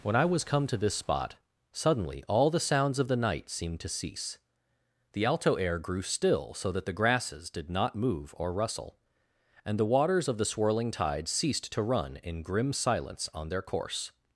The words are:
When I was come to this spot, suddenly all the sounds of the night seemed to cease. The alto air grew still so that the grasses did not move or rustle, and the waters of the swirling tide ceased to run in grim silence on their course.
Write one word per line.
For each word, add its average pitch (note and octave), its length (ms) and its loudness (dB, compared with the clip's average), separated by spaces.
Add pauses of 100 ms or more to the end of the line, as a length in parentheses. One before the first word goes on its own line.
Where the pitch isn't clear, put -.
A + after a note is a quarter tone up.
When G#2+ 120 0
I C#3 100 6
was F3+ 180 2
come C#3+ 220 2
to B2+ 120 -2
this G2 180 2
spot, C2+ 400 -2 (360)
suddenly F2 560 0
all B2 220 4
the D#3+ 100 2
sounds C#3 380 2
of C3+ 100 2
the B2+ 80 2
night A2+ 360 0
seemed E2 300 -4
to - 80 -8
cease. - 500 -8 (760)
The G2+ 120 0
alto D3+ 300 4
air F2 220 0
grew F2+ 240 -2
still G#2 540 0
so - 160 -2
that F2+ 160 -2
the F#2+ 60 -2
grasses G#2 580 0
did E2 180 -8
not F#2+ 260 0
move F2+ 400 -2
or F2 160 -4
rustle, - 460 -4 (680)
and G#2+ 160 -2
the A2 60 4
waters D3+ 420 4
of A2+ 120 -2
the G#2+ 60 4
swirling A2 440 2
tide D#2 380 0
ceased - 460 -2
to A2+ 100 0
run E2 400 0
in E2 180 -4
grim G#2 320 0
silence - 580 -2
on D#2+ 180 -6
their F2+ 120 -2
course. - 500 -6 (240)